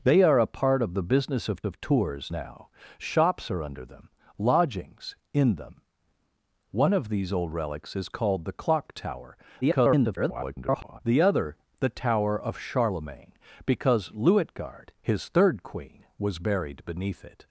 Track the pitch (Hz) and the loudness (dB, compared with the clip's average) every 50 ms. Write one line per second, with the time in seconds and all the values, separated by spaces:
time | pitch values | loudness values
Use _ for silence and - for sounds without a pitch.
0 | - - 170 185 185 160 143 123 113 - - - - 131 135 131 120 95 87 98 | 4 6 6 6 6 6 6 6 4 2 0 0 2 2 2 2 0 0 -2 -4
1 | 87 90 123 139 135 - 139 117 - - 95 - - 98 87 _ - - 143 127 | 0 2 2 2 2 0 -4 -2 -2 -2 -4 -2 -4 -6 -6 _ -2 2 2 2
2 | 98 78 71 73 76 - 85 80 69 62 - - - _ _ - - - - _ | 2 0 -4 -8 -8 -6 -6 -6 -6 -8 -12 -18 -20 _ _ -20 -20 -20 -20 _
3 | - - - 160 156 180 175 - - - 101 87 76 73 69 65 64 60 67 - | -12 -2 2 4 4 4 2 -2 -6 -6 -4 -4 -4 -6 -8 -10 -14 -14 -16 -20
4 | - - _ _ _ _ _ - 101 117 135 165 175 147 107 92 - - - - | -20 -20 _ _ _ _ _ -2 2 2 4 4 2 2 -2 -8 -10 -10 -18 -18
5 | - - - _ _ _ - 143 139 127 95 76 67 58 - _ _ _ _ _ | -18 -18 -18 _ _ _ 0 2 4 4 2 0 -4 -16 -18 _ _ _ _ _
6 | _ _ _ _ _ _ _ _ _ _ _ _ _ _ - 104 135 175 202 180 | _ _ _ _ _ _ _ _ _ _ _ _ _ _ 0 0 2 2 2 0
7 | 123 107 107 101 95 90 98 90 87 80 78 82 78 73 73 - - - - 95 | -2 -2 -2 -2 -2 -2 -2 -2 -2 -2 -4 -4 -4 -4 -6 -8 -10 -8 -8 -8
8 | 90 - - - 117 104 98 90 82 95 - - - - 160 151 - - _ - | -8 -8 -6 -2 0 0 0 -2 -4 -8 -10 -6 -2 0 0 0 -2 -8 _ -10
9 | - 90 65 - - - - _ - - - - 127 143 165 139 123 135 127 143 | -8 -8 -8 -8 -12 -18 -20 _ -20 -20 -8 -2 0 0 4 4 4 4 6 4
10 | 127 117 98 - - 175 - - - 67 - 65 62 - 165 - - - - - | 4 2 0 -2 -4 -2 -2 -6 -8 -8 -8 -6 -2 -2 -2 -2 -4 -16 -18 -6
11 | - 117 120 139 175 202 175 127 85 76 - _ _ _ _ _ 127 127 _ - | -2 2 2 4 4 4 2 2 -2 -2 -6 _ _ _ _ _ -4 -4 _ -2
12 | - 123 113 107 104 104 104 - - 120 110 - - - - 131 117 110 95 82 | -2 0 2 2 2 0 -2 -2 -4 -6 -8 -8 -12 -4 -2 0 0 0 0 -4
13 | 78 71 69 69 - - _ _ _ - - - - - 127 - - 139 123 110 | -6 -8 -12 -14 -18 -20 _ _ _ -20 -20 -8 -2 -2 -2 2 4 2 2 2
14 | 98 - - 107 107 160 208 208 170 - _ - 82 65 - - - - _ _ | 0 -4 -6 0 2 4 4 4 2 -2 _ -10 -10 -10 -10 -16 -20 -20 _ _
15 | _ - 110 95 - - _ 170 202 190 135 95 - - - 90 71 - - - | _ -2 -2 -2 -4 0 _ 4 4 4 2 -2 -10 -10 -10 -10 -10 -10 -18 -20
16 | - _ _ _ 101 104 92 82 85 104 101 95 82 73 67 65 - - 85 87 | -20 _ _ _ -4 -4 -4 -2 -2 0 0 0 0 -4 -8 -10 -10 -8 -6 -4
17 | 95 101 92 - - - - _ - _ | -4 -4 -4 -6 -12 -20 -20 _ -20 _